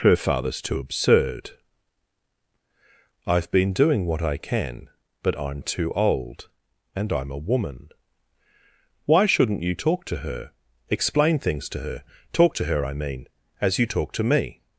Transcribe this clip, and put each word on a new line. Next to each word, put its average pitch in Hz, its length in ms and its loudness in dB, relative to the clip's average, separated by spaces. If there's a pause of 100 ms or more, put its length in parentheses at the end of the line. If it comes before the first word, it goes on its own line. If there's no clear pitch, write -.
Her 98 140 6
father's 65 480 -4
too 80 160 -4
absurd. 67 720 0 (1800)
I've 87 240 0
been 95 200 4
doing 120 360 2
what 82 160 -2
I 76 140 -2
can, 69 500 -6 (340)
but - 180 -2
I'm 71 220 -6
too - 320 -4
old, 69 560 -2 (460)
and 98 180 -2
I'm 67 160 -2
a 71 160 -8
woman. 85 440 -4 (1160)
Why 180 220 6
shouldn't 110 340 2
you 87 140 0
talk 170 300 -2
to 85 120 -4
her, 64 320 -6 (400)
explain 156 480 2
things 78 320 -2
to - 120 -6
her, 67 220 -8 (300)
talk 170 220 6
to - 80 -4
her, 76 200 0
I 69 120 -4
mean, 69 320 -6 (340)
as 98 180 0
you 120 80 2
talk - 280 -2
to 110 100 -2
me?" 113 380 0 (160)